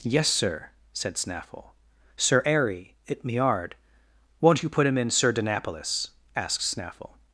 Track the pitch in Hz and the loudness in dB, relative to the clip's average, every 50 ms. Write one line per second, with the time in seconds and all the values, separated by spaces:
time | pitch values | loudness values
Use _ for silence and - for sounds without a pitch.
0 | - 120 123 147 156 - - - 120 95 80 78 - - _ _ _ _ _ - | -2 2 2 2 2 2 2 2 0 0 -2 -4 -12 -18 _ _ _ _ _ -8
1 | - 101 - - - 92 90 82 - - - - - - _ _ _ _ _ _ | -8 -6 -4 -6 -6 -6 -8 -10 -10 -14 -18 -18 -18 -20 _ _ _ _ _ _
2 | _ _ _ - - - 139 127 - 147 156 156 135 110 92 90 92 - _ _ | _ _ _ -2 2 4 4 4 4 4 2 2 2 0 -2 -6 -12 -18 _ _
3 | _ - 147 - - 123 117 120 131 131 110 92 87 - - _ _ _ _ _ | _ -8 -8 -6 -4 -4 -2 0 2 2 0 0 -4 -8 -14 _ _ _ _ _
4 | _ _ _ _ _ _ _ _ - 165 165 - - 151 - - 147 143 131 127 | _ _ _ _ _ _ _ _ 6 6 6 6 0 -2 0 2 2 4 2 2
5 | 120 117 - - - 123 117 117 107 110 104 101 - 101 82 80 - - - - | 0 0 0 2 2 2 2 2 -2 -2 -2 -4 -4 -6 -10 -8 -8 -6 -6 -6
6 | - - _ _ _ _ _ - 95 85 - - - - - - 90 85 - - | -6 -10 _ _ _ _ _ -8 -4 -4 -6 -4 -4 -6 -6 -6 -10 -10 -12 -14
7 | - - - _ _ _ | -18 -18 -18 _ _ _